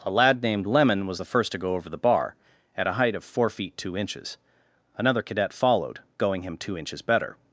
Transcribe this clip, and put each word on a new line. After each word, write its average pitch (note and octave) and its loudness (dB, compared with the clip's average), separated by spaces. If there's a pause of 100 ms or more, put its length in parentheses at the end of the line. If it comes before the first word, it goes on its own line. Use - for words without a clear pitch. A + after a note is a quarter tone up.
A G2+ -4
lad B2 4
named G#2+ 0
Lemon G#2+ 4
was F#2 -6
the F2+ -6
first - 0
to F#2+ -4
go F#2 -2
over E2+ -6
the D#2 -8
bar, D#2 2 (400)
at F#2 -2
a F#2 0
height A#2 0
of E2+ -8
four A#2 0
feet - -8
two F2+ -6
inches. - -8 (600)
Another A#2 2
cadet G2+ -2
followed, G2+ 2 (180)
going F#2+ 0
him F2 -8
two F#2+ -8
inches D#2 -10
better. - 0 (140)